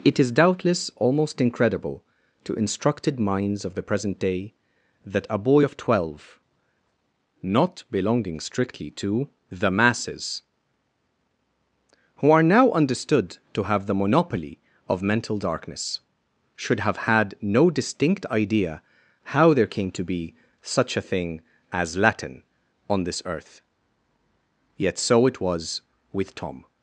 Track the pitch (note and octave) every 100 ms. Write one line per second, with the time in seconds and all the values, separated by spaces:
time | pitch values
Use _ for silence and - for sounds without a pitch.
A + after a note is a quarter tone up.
0 | C#3+ C#3 B2+ A#2+ F3 F3+ F3 F3 - _
1 | A#2+ C#3+ D3+ - B2 - A#2+ F2+ D2+ C#2
2 | _ _ _ _ - - G#2 - C#3+ -
3 | - C3 G2+ F#2+ G2+ G2+ F#2+ - - G#2
4 | G2+ F#2+ F#2+ F#2 G2+ _ _ _ _ _
5 | G2+ G2 - G#2+ A2 D3 C#3 - - G#2+
6 | E2 D2 - _ _ _ _ _ _ _
7 | _ _ _ _ F#2 G#2+ F3+ - - G2
8 | F#2+ A#2+ G2 D#2 - - B2+ - D2 -
9 | G2+ A2 C#3+ _ _ F#2 G2 F#2+ A#2+ A#2
10 | - D2 - - _ _ _ _ _ _
11 | _ _ _ _ _ _ _ _ _ _
12 | _ _ C#3+ D#3 D#3+ G#3+ C4 E3 C#3 B2
13 | - C#3+ F2+ - _ - F#2 G#2 G2 G2
14 | G2 C3+ F#3 G2 D2 - _ _ - F#2+
15 | G2 A2 - G#2+ G2 D#2+ - C#2 - -
16 | _ _ _ _ _ - - A#2 G2+ F#2+
17 | - A2 G2+ - G#2 A2 F3 C#3+ - -
18 | D3 G3 - A2 G2+ A2 F2 D#2 _ _
19 | _ _ - C3+ E3 C#3 G#2 - F#2+ -
20 | F2 F2 E2 _ _ _ - - B2 -
21 | - F#2+ E2+ E2 _ _ _ F2+ E2+ F2
22 | G#2+ - C#2+ C2 _ _ _ _ - G2+
23 | F2 - F#2 D#2 - - _ _ _ _
24 | _ _ _ _ _ _ _ - F#2 -
25 | - A#2+ B2+ B2+ F#2 E2+ E2 - _ _
26 | _ G2 F#2+ - D#2 C2 - _